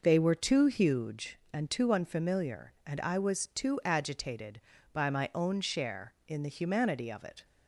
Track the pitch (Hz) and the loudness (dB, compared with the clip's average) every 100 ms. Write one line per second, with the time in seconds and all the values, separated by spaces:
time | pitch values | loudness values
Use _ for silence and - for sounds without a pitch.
0 | 170 160 160 165 - 269 285 240 170 131 | 6 6 6 2 4 4 4 4 4 4
1 | 110 110 - - _ 151 151 - 247 196 | -2 -8 -12 -14 _ -6 -4 0 2 2
2 | 170 165 170 190 151 101 62 _ - 143 | 0 -2 0 -2 -2 -6 -14 _ -10 -6
3 | - 185 196 190 - - 269 277 - 156 | -2 0 0 -2 -4 -4 -2 -2 0 0
4 | 143 139 - 113 107 110 _ - _ 156 | 0 -8 -8 -8 -10 -14 _ -20 _ -2
5 | 143 139 139 170 175 196 - - 123 98 | 0 0 -2 -2 -2 -2 -2 -4 -4 -6
6 | 110 _ - 151 147 - 170 208 240 131 | -12 _ -8 -6 -6 -4 -2 2 2 0
7 | 117 104 - - _ _ | -6 -8 -12 -16 _ _